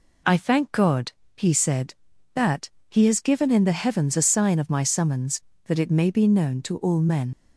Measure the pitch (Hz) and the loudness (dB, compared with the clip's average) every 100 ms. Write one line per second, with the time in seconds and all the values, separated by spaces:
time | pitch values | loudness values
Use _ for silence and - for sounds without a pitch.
0 | _ _ 180 180 - 269 277 - 190 135 | _ _ 0 0 2 -2 0 0 2 2
1 | 120 _ - - 196 151 - 131 131 - | -4 _ -20 -4 0 0 0 -2 -4 -12
2 | - - _ - 226 151 - - _ 220 | -20 -20 _ -2 0 -2 -6 -20 _ 2
3 | 220 214 - 277 285 226 190 170 247 208 | 2 2 0 0 2 2 2 0 -2 -2
4 | 143 160 151 214 208 165 147 139 135 - | -2 0 0 0 0 0 0 -2 -2 -2
5 | 160 131 131 - - _ - 160 156 160 | -2 -2 -6 -8 -12 _ -4 -4 0 0
6 | 175 196 214 202 147 131 - 180 180 165 | 0 2 2 2 0 -4 -6 -6 -2 0
7 | 165 160 127 127 _ | 0 0 -4 -8 _